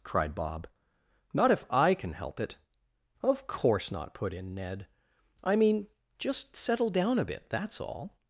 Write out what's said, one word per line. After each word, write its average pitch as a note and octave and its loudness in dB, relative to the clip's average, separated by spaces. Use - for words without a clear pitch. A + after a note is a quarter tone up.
cried D#2 0
Bob. D#2+ -6
"Not B3 4
if - 0
I D#3 4
can F2 -8
help - -8
it!" - -6
"Of C4 0
course - 2
not," E2 -6
put F#2 -4
in F#2 -8
Ned. F#2+ -8
"I G3 2
mean G#3+ 4
just - -4
settle A#3 0
down F#3+ 2
a A#2 0
bit, - -6
that's - -4
all." - -10